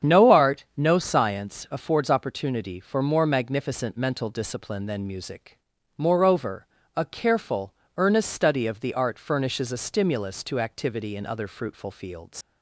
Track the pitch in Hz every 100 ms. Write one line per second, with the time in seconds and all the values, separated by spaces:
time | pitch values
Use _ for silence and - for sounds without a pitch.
0 | 143 175 240 180 135 - _ - 151 175
1 | - 147 110 98 101 - - 139 - 156
2 | 139 135 139 - 143 120 95 90 - 139
3 | 139 156 156 135 120 139 139 127 117 117
4 | 127 123 113 110 107 120 - 101 101 101
5 | 98 95 - 90 - _ _ _ _ -
6 | 160 175 190 180 107 95 _ _ _ -
7 | 160 - 233 226 - 104 98 _ _ -
8 | 190 214 208 - 160 139 110 107 131 123
9 | 127 107 - 143 131 - 123 123 - -
10 | 190 123 98 - - 131 113 - 135 110
11 | 104 101 101 113 101 - 113 - 101 -
12 | 95 85 85 - - _